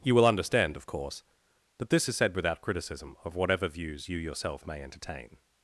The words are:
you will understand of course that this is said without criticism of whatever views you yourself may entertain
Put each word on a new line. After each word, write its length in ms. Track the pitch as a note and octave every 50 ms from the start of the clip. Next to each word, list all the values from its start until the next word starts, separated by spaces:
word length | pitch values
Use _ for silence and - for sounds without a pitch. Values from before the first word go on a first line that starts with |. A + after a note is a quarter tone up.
| -
you 120 | C3+ A#2+
will 100 | A#2+ A#2
understand 500 | A#2 G#2+ F#2 E2 - - A#2+ F#2+ D2+ C#2+
of 120 | C#2+ -
course 360 | - - D2 C#2 C#2 - - _ _ _ _ _ _ _ _ _ _ _
that 140 | - A#2+ -
this 180 | E3 E3 -
is 80 | C3 A#2+
said 180 | - A#2+ G2+ F2+
without 280 | F#2+ E2+ E2+ E2 -
criticism 560 | - - F#2+ F2 - - - C#2+ - - - - -
of 100 | E2+ F2
whatever 320 | F2+ F#2 F2+ F#2+ F2 F#2+
views 400 | F2 D2+ E2 E2+ D#2 D2+ D2 -
you 100 | - F2+
yourself 480 | E2+ D#2+ D#2+ D2 - - F2 F2 D2+ -
may 160 | D#2+ D2+ D2
entertain 560 | C#2 C2+ - - - - D2+ C2+ A#1 - - _ _ _ _ _